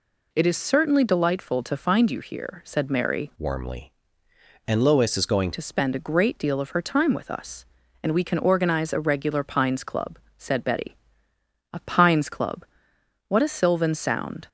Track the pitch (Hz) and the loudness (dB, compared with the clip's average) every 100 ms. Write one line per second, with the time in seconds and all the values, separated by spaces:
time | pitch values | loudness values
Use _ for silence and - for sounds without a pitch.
0 | _ _ _ - 170 170 - 285 311 285 | _ _ _ 0 0 0 0 2 4 2
1 | 240 180 170 185 - 131 - 143 - 202 | 4 2 2 0 -2 -4 -2 -4 2 4
2 | 233 131 - - 57 175 - 151 135 131 | 2 0 -8 -10 -10 -12 -6 -4 0 -2
3 | - 71 151 - 76 67 64 62 - _ | 0 -2 -6 -6 -4 -4 -6 -8 -12 _
4 | _ _ _ _ _ _ - 110 135 147 | _ _ _ _ _ _ -2 2 4 4
5 | 113 - - 101 92 120 - - 135 131 | 2 0 0 0 0 -4 -6 -2 -2 -4
6 | - 165 226 - 147 139 139 175 - 277 | -2 0 0 0 -4 -2 -4 -6 -2 0
7 | 320 165 - - - - - _ _ _ | 2 0 -4 -10 -10 -18 -20 _ _ _
8 | 156 160 175 170 185 185 175 160 160 - | -2 -2 0 0 2 2 2 0 -2 -2
9 | 151 143 147 147 139 - 131 131 - - | 0 0 0 -2 -2 0 0 0 -4 -6
10 | - - _ _ - 131 127 110 - _ | -6 -12 _ _ -4 -2 0 -4 -6 _
11 | _ _ _ _ _ _ _ - - - | _ _ _ _ _ _ _ -14 -2 4
12 | 175 160 147 - 113 - - _ _ _ | 6 4 0 -4 -6 -6 -14 _ _ _
13 | _ _ _ 202 302 - 175 170 165 156 | _ _ _ 0 0 2 2 2 0 0
14 | - 120 - - - | -2 -2 -4 -12 -12